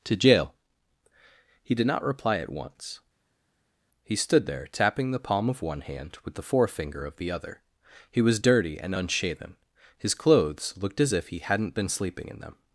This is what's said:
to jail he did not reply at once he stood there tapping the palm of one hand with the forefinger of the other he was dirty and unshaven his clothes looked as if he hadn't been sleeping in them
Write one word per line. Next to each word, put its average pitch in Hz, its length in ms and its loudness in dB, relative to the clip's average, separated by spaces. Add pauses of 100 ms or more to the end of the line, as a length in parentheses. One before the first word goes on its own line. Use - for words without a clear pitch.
to 113 100 0
jail 98 400 6 (1080)
he 131 120 0
did 117 120 2
not - 160 -2
reply 123 340 0
at 80 140 -6
once - 480 -12 (1040)
he 107 140 -4
stood - 300 4
there 67 200 -8
tapping 131 440 0
the 127 80 -4
palm 104 300 0
of 127 140 -4
one 78 200 -6
hand 71 420 -12
with 78 100 -10
the - 80 -8
forefinger 78 640 -2
of - 120 -12
the 87 140 -6
other - 300 -8 (500)
he 123 100 0
was 113 180 4
dirty 104 420 2
and 95 160 -6
unshaven 92 640 -4 (420)
his - 160 -2
clothes 90 640 2
looked 98 240 -6
as 143 120 2
if 87 160 -2
he 87 120 -8
hadn't 101 340 -2
been 98 140 -2
sleeping - 400 -6
in - 120 -14
them - 160 -16 (180)